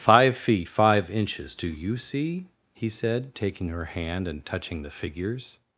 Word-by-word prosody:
"Five 125 Hz, +4 st, +9 dB
feet 110 Hz, -9 st, +2 dB
five 105 Hz, 0 st, +5 dB
inches; 105 Hz, -1 st, -2 dB
do 90 Hz, -, -4 dB
you 85 Hz, +8 st, -4 dB
see?" 155 Hz, +8 st, -3 dB, 0.3 s
he 115 Hz, -, -3 dB
said, 115 Hz, +4 st, -2 dB
taking 95 Hz, -3 st, -3 dB
her 85 Hz, 0 st, -5 dB
hand 85 Hz, +2 st, -4 dB
and 75 Hz, -2 st, -8 dB
touching 80 Hz, -4 st, -5 dB
the 75 Hz, -, -11 dB
figures. 110 Hz, -, -6 dB
105 Hz, 165 wpm, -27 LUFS, 85-120 Hz, 0.3 s, Five